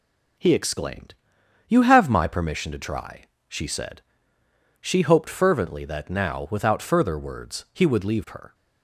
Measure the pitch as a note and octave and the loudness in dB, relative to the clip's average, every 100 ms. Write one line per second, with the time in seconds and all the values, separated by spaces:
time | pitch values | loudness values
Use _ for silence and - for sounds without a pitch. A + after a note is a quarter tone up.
0 | _ _ _ _ F3+ B2 - - C#2+ A#1+ | _ _ _ _ 2 2 0 -6 -8 -10
1 | - - _ _ _ _ _ A#3+ A#3+ C4 | -18 -20 _ _ _ _ _ 4 8 6
2 | D#3+ G2 E2 F#2 D#2+ D2+ D#2+ D2 - C#2 | 6 2 2 -2 -4 -4 -8 -10 -8 -10
3 | - - _ _ _ - C#3+ - - - | -10 -18 _ _ _ -10 -6 -6 -8 -12
4 | _ _ _ _ _ _ _ _ - F#3 | _ _ _ _ _ _ _ _ -2 0
5 | D3 D#3+ - - F#3 D3 D#2+ D2 C#2+ D2+ | 4 4 4 0 0 2 -2 -6 -8 -8
6 | D2+ F#2 F#2 C2+ D2 G#2 A2+ G2+ - F3 | -4 -4 -2 -4 -6 -2 0 -2 0 0
7 | G#2 D2+ C#2+ A#1+ B1 - - - F3 A2+ | 0 -4 -8 -12 -12 -14 -16 0 2 2
8 | F#2+ A2 - - - _ _ _ | 0 -4 -4 -16 -20 _ _ _